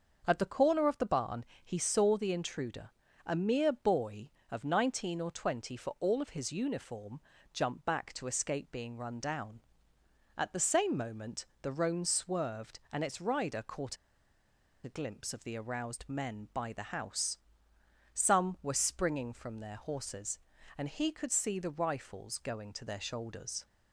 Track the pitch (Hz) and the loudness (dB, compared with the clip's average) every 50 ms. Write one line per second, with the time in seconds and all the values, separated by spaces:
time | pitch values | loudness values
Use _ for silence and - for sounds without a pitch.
0 | _ _ _ _ - - 175 - 190 - - - 269 311 330 311 302 294 285 _ | _ _ _ _ 2 2 4 4 2 -2 6 6 8 8 8 6 6 4 4 _
1 | 247 208 156 131 117 - - 120 - - - - - - 180 170 - - - 220 | 2 4 4 2 2 0 -4 -6 -6 -10 -18 -20 -6 -4 -2 0 0 2 4 6
2 | 208 208 214 202 208 190 180 175 170 - - - 135 120 - 107 110 107 _ _ | 6 6 6 4 2 0 0 0 -2 -4 -4 -4 -4 -4 -4 -8 -14 -14 _ _
3 | _ _ _ - - - 165 165 185 214 240 277 311 311 254 - _ 208 190 143 | _ _ _ -12 -4 0 0 2 4 4 6 6 6 4 4 4 _ 6 6 6
4 | 113 107 104 107 117 - _ _ _ _ 131 120 139 143 165 196 240 262 - - | 2 -2 -6 -10 -14 -14 _ _ _ _ -6 -4 0 4 4 6 4 4 2 0
5 | - 180 170 170 170 170 - - - 190 139 117 - - 127 120 - 131 - _ | -2 -2 -2 -2 -2 -4 -6 0 0 0 0 0 -6 -8 -10 -6 -6 -8 -4 _
6 | - 185 220 269 285 - - 156 127 - 147 180 247 285 226 143 - - 123 104 | 2 2 4 2 0 -4 -4 -6 -4 -4 -2 -2 -2 -2 -2 -4 -6 -8 -10 -10
7 | 104 104 113 147 _ - - - - - - - 143 123 123 - _ - 165 147 | -8 -10 -12 -12 _ -20 -20 -20 -20 -12 -2 0 0 0 0 -2 _ 0 0 0
8 | - - - - 131 127 - - - - 147 143 - _ - 127 117 117 117 117 | -2 -8 -10 -6 -6 -4 -2 -2 0 0 -2 -2 -2 _ -8 -8 -6 -6 -6 -6
9 | 120 120 120 120 117 147 156 151 107 107 107 117 _ _ _ _ _ _ _ _ | -6 -6 -6 -4 -2 -2 -2 -2 -4 -8 -10 -18 _ _ _ _ _ _ _ _
10 | _ _ _ _ _ _ _ - 156 - - 180 - - - 339 415 392 262 147 | _ _ _ _ _ _ _ -2 -2 -2 0 0 0 4 4 4 4 4 2 0
11 | 117 117 110 110 107 117 - - - _ _ _ - 139 135 151 170 170 170 175 | 0 -2 -4 -8 -8 -8 -8 -8 -10 _ _ _ -6 -4 0 2 2 2 2 2
12 | 175 175 - - - - 185 180 156 120 110 110 110 - - - _ _ - 147 | 0 2 0 0 0 0 0 0 0 0 -2 -6 -8 -12 -14 -20 _ _ -2 -2
13 | 156 143 - - 170 214 262 294 233 143 - 110 110 - - - 139 127 - - | -2 -2 -4 -2 0 0 2 2 0 0 -2 -4 -6 -6 -8 -6 -6 -6 -8 -12
14 | _ _ _ _ _ _ _ _ _ _ _ _ _ _ _ _ - 127 _ - | _ _ _ _ _ _ _ _ _ _ _ _ _ _ _ _ -14 -10 _ -4
15 | 151 117 101 - - - - 110 - 117 113 113 107 117 123 120 120 120 117 - | -4 -4 -6 -6 -8 -8 -8 -8 -8 -6 -6 -6 -4 -4 -2 -2 -2 -4 -6 -8
16 | - - 135 139 139 127 107 107 104 - _ 131 120 113 110 - 104 - - 160 | -6 -4 -4 -2 -2 -2 -4 -6 -10 -6 _ -4 -4 -4 -6 -8 -6 -4 -4 -6
17 | 110 101 - - - - - _ _ - _ _ _ _ _ _ _ _ _ _ | -6 -4 -4 -2 -2 -2 -4 _ _ -20 _ _ _ _ _ _ _ _ _ _
18 | _ _ _ - - - 202 185 180 185 185 - - 143 135 - - - - - | _ _ _ 0 6 6 8 8 6 2 -2 -2 -4 0 0 2 2 0 2 2
19 | 185 165 151 143 123 120 117 - - 120 113 110 110 104 104 104 - - 143 135 | 2 2 2 0 -2 -4 -8 -8 -10 -10 -8 -8 -8 -8 -8 -8 -4 -4 -4 -4
20 | - - - 98 101 - - - _ _ _ - - - - - 143 147 - - | -4 -6 -8 -8 -6 -6 -6 -8 _ _ _ -20 -20 -14 -6 -4 -4 -4 -2 0
21 | 302 320 311 - - 247 - - - 226 196 185 175 170 143 160 170 165 147 127 | 0 0 0 -2 -4 0 0 0 2 0 0 0 -2 -4 -2 0 0 0 0 -2
22 | - - - 95 104 110 - - _ 131 117 107 104 104 98 - 120 110 104 98 | -4 -10 -12 -12 -8 -8 -8 -6 _ -6 -6 -6 -8 -10 -10 -10 -6 -6 -6 -4
23 | - - - 117 117 117 101 101 - - - - - _ _ _ _ _ | -4 -6 -4 -4 -6 -6 -8 -10 -8 -6 -8 -8 -8 _ _ _ _ _